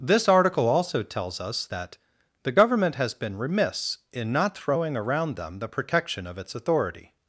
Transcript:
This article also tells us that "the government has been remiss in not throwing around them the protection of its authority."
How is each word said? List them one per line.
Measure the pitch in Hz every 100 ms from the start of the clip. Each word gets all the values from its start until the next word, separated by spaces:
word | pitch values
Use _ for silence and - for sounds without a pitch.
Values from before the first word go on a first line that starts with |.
This | 131 220 214
article | 185 185 170 117
also | 147 180 131
tells | 104 110 92 -
us | 95 120 -
that | 92 90 - _ _ _ _
"the | -
government | 127 226 240 180 127
has | 123
been | - 110 98
remiss | 127 202 127 - - - _
in | 127 110
not | 139 196
throwing | - - 143 165
around | 127 107 147 160 92
them | 82 92
the |
protection | 110 - 123 170 - - 87
of | 90
its | -
authority." | 120 - 160 95 80 - _